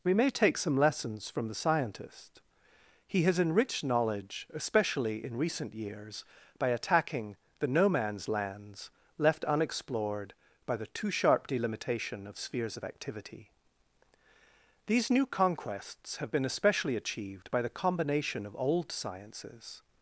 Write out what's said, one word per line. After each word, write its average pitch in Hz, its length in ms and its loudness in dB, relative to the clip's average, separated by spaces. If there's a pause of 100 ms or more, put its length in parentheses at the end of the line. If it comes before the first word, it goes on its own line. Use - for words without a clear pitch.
We 180 120 4
may 262 160 6
take - 260 4
some 151 180 0
lessons 135 540 2
from 117 180 -4
the 107 80 -6
scientist. - 840 -2 (640)
He 190 180 2
has 175 160 4
enriched 180 440 2
knowledge 113 720 0
especially 127 720 0
in 120 140 -6
recent 127 380 -4
years 104 500 -8 (340)
by 127 120 0
attacking 120 680 0 (240)
the - 80 0
no 175 220 4
man's 107 380 0
lands 104 640 -4 (260)
left 156 260 2
unexplored 110 920 -2 (320)
by 120 120 0
the 107 80 -6
too - 240 -4
sharp 147 380 4
delimitation 113 800 -2
of 104 100 -12
spheres 113 400 -4
of 104 80 -8
activity. 107 680 -10 (1400)
These 226 240 2
new 262 160 6
conquests - 920 -2
have 127 120 -6
been 135 160 2
especially 151 500 2
achieved 98 540 -8
by 123 120 2
the 110 80 -2
combination 147 760 -2
of 101 100 -10
old 156 360 0
sciences. 107 880 -12 (200)